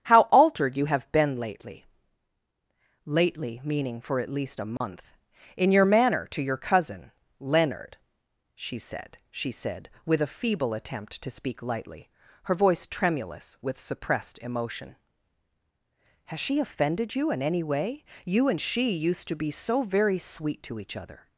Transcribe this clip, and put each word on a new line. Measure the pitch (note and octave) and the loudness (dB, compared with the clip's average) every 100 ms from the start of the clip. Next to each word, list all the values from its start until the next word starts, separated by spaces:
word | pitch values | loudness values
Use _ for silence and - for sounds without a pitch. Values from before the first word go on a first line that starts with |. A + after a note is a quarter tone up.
How | - A3+ - | 10 8 10
altered' | B3 D#4 D4+ C3+ C3+ | 8 8 4 0 0
you | |
have | D3 C#3+ - | 0 0 2
been | D#3 D3 B2+ | 2 2 0
lately''', | A2+ - B2 D#2+ - _ _ _ _ _ _ _ _ _ _ _ | -6 -8 -14 -16 -20 _ _ _ _ _ _ _ _ _ _ _
lately, | - D3+ F3 D3+ B2+ A#2+ | -2 2 2 0 -8 -8
meaning | C#3+ D3 C3+ A#2 | -4 -2 -4 -8
for | - C3 | -4 -4
at | A#2 | -2
least | C#3 C3+ - | -4 -6 -6
a | |
month, | G#2 A#2+ A#2 F2 - _ _ _ - | -8 -6 -6 -8 -20 _ _ _ -20
in | - F#3+ | 0 4
your | G3 | 6
manner | G3 G#3+ B3 C#3+ - | 6 6 4 0 -4
to | - | -6
your | C3+ C3 | -4 -4
cousin, | - F#3 E3+ F#2+ - _ _ _ | 2 2 2 -10 -16 _ _ _
Leonard/'' | C3+ D#3+ D#3 G#2 - - _ _ _ _ _ | 0 2 2 -2 -12 -20 _ _ _ _ _
she | - - A#2 | -12 -10 -8
said, | - F2+ - - _ | -8 -10 -12 -20 _
she | - C#3 | -6 -6
said | - A2+ F#2 G2 - | -4 -6 -6 -12 -14
with | - D#3+ | 0 0
a | D3 | 0
feeble | - A#3 G3 B2+ | -2 -4 -2 -2
attempt | A2 - A#2 G#2 - | -4 -6 -8 -10 -10
to | C3+ | -8
speak | - C3+ A#2 | -6 -6 -6
lightly, | A#2+ A2+ - D#2+ - _ _ _ | -6 -6 -8 -16 -20 _ _ _
her | - | -4
voice | F3 G3 E3+ - | 2 2 2 -4
tremulous | - F3+ D#3 F#2+ D2+ - - | -2 0 0 -6 -10 -12 -8
with | C3 - | -8 -6
suppressed | - C3+ - B2+ - - | -6 -8 -2 -2 -2 -10
emotion." | A#2+ A#2+ A#2 - C3+ - _ _ _ _ _ _ _ _ _ _ _ _ | -8 -6 -6 -8 -12 -18 _ _ _ _ _ _ _ _ _ _ _ _
Has | - D#3+ | -12 -6
she | - C#4+ | -2 0
offended | C4+ - D3 F3 A3+ | -2 0 0 0 -4
you | B3+ D#4 | -2 -2
in | D3+ | 0
any | C#3+ F3 | 0 -2
way? | D#3 C#3+ F#3+ D4 _ - | 0 -2 -2 -6 _ -14
You | - G3+ C#4 | -2 2 2
and | A3 | 2
she | - A#3 B3+ | 0 0 0
used | E3+ D#3+ F3+ - | 0 0 -2 -4
to | |
be | D#3 D#3 | -4 -4
so | D3 - B3 | -2 0 0
very | A3 G3 G#3+ F#3 | 0 2 2 0
sweet | - - D3+ - | -2 -2 -4 -4
to | - A2+ | -8 -10
each | G2 | -8
other. | G2+ F2 - _ | -10 -10 -16 _